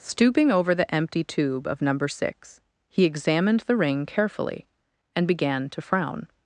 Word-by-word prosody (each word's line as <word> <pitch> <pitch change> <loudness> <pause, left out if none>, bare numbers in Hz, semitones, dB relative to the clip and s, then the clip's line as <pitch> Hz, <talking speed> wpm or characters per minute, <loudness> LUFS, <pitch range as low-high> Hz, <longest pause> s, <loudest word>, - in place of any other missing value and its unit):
Stooping 265 +5 +4
over 180 0 +3
the 180 0 -1
empty 160 +1 0
tube 135 -5 -2
of 140 - -4
number 140 0 0
six, 145 - -7 0.3
he 190 - +4
examined 165 +7 +2
the 245 +1 +1
ring 145 -6 0
carefully 210 +3 -3 0.5
and 175 0 +1
began 140 -7 0
to 165 - -9
frown. 185 +1 -3
165 Hz, 160 wpm, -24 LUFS, 145-190 Hz, 0.5 s, Stooping